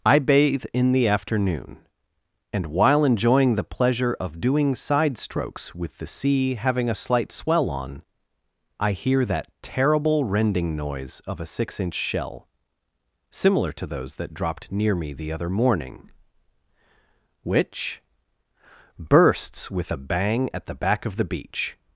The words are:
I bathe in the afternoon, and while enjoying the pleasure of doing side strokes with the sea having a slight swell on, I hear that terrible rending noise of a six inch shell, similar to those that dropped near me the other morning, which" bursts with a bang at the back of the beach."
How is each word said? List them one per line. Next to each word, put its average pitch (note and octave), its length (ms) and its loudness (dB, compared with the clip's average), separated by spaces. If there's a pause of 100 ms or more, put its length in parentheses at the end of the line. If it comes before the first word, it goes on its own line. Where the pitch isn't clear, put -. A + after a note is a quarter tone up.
I B2 140 6
bathe C#3 560 4
in B2+ 200 4
the B2+ 140 4
afternoon, G2 680 0 (720)
and F#2+ 140 -2
while A#2 400 4
enjoying B2 480 4
the G2+ 100 0
pleasure B2 560 0
of E2 220 -6
doing C#3 320 2
side C#3+ 420 0
strokes - 600 -6
with E2+ 240 -6
the D#2+ 80 -6
sea C3 480 0
having A#2+ 340 0
a A2+ 60 0
slight - 360 0
swell D#3 380 0
on, C2+ 320 -6 (760)
I G#2 140 0
hear C3 320 0
that F2+ 240 -2 (120)
terrible D3+ 640 0
rending F#2+ 520 2
noise C#2+ 520 -6
of F#2 120 -6
a E2 60 -6
six - 340 -4
inch F2+ 140 -2
shell, C2 540 -4 (800)
similar D3+ 440 2
to - 120 -6
those C#2 300 -8
that - 180 -8
dropped E2 380 -6
near G#2 240 0
me D#2 180 -4
the D#2 180 -6
other E2+ 200 -4
morning, F#2+ 580 0 (1300)
which" - 580 -2 (960)
bursts - 720 4
with F2+ 220 -4
a D#2+ 60 -2
bang G2 540 0
at - 140 -8
the - 100 -8
back G2+ 300 -2
of G2 100 -4
the G#2 100 0
beach." - 520 -8 (180)